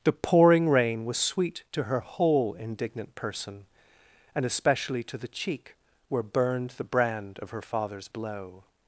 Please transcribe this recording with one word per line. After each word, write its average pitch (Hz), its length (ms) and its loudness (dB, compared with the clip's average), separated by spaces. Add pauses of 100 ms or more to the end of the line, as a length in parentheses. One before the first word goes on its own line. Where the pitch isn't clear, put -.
The 151 100 4
pouring 170 540 6
rain 117 380 2
was 120 120 -4
sweet - 460 -4 (100)
to 147 100 -2
her 123 160 -2
whole 139 600 2
indignant 113 540 -8
person, 101 520 -10 (680)
and 135 100 0
especially 127 580 0
to - 140 -10
the 120 100 -10
cheek - 500 -8 (320)
where 123 140 -2
burned 123 540 0
the 131 60 -6
brand 110 580 0
of 98 100 -12
her 110 100 -6
father's 104 460 -4
blow. 101 560 -10 (240)